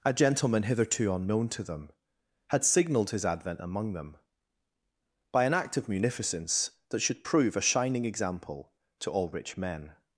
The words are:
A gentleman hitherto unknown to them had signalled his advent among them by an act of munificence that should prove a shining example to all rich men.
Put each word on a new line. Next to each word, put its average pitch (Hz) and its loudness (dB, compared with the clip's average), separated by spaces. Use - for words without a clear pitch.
A 139 4
gentleman 135 4
hitherto 110 2
unknown 104 0
to - -8
them 78 -10
had - 2
signalled 151 4
his 98 -2
advent 85 -2
among 98 -4
them 76 -10
by 127 4
an 135 2
act 175 -2
of 131 -4
munificence 98 -2
that 113 -2
should - -4
prove 131 2
a 95 0
shining 127 0
example 90 -4
to - -4
all 90 0
rich - -10
men. 80 -8